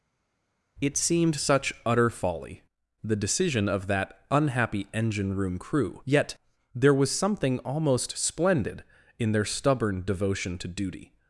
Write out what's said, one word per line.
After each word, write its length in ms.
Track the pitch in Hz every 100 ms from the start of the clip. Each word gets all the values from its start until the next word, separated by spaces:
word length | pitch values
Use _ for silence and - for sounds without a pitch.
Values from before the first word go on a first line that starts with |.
| _ _ _ _ _ _ _ -
It 160 | 139 -
seemed 400 | - 170 165
such 400 | 147 - 135 - - 113
utter 240 | 120 117
folly, 540 | - 92 82 64 - _ _ _ _
the 140 | 104 107
decision 540 | 98 - 185 120 101
of 180 | 98 95
that 380 | 98 95 - _
unhappy 580 | 143 151 127 113 104 -
engine 440 | 110 113 104 98 95
room 220 | 95 90
crew, 440 | - 151 98 -
yet 340 | - 143 - - _ _ _
there 200 | 123 135
was 180 | 139 135
something 480 | - 196 208 135 123
almost 580 | - 147 156 123 - -
splendid 680 | - - 180 170 87 - - _ _ -
in 140 | 113
their 140 | 107 104
stubborn 580 | - 139 131 110 92
devotion 540 | 92 92 98 98 98 90
to 80 | 90
duty. 460 | 90 95 - 92 _